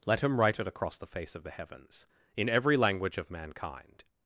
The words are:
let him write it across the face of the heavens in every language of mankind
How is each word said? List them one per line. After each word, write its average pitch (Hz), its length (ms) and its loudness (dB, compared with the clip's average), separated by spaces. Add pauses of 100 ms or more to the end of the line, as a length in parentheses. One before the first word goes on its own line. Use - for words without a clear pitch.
let 110 160 2
him 139 180 2
write 107 200 4
it 101 80 -4
across 90 300 -4
the 85 100 -14
face - 280 -10
of 80 80 -12
the 80 80 -12
heavens - 540 -14 (300)
in 107 140 0
every 131 280 4
language 98 400 2
of 90 140 -8
mankind 78 720 -12 (220)